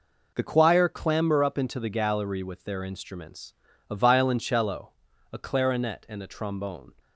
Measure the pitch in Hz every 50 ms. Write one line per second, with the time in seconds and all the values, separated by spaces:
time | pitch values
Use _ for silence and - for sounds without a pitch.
0 | _ _ _ _ _ _ _ - 110 - - 156 156 160 175 180 180 170 _ -
1 | - 160 156 160 165 165 156 143 143 143 - 143 131 123 - 127 113 110 98 113
2 | 107 107 107 104 104 101 98 95 92 92 90 _ _ - 98 95 95 95 95 -
3 | - - 98 90 82 - - - - - _ _ _ _ _ _ _ _ 110 98
4 | 123 120 127 131 131 131 127 120 - - 127 117 113 104 92 - - - _ _
5 | _ _ _ _ _ _ - - - - - 131 131 131 127 123 123 117 92 -
6 | - - 110 104 98 92 - - 110 104 101 98 98 101 90 71 64 - - _
7 | _ _ _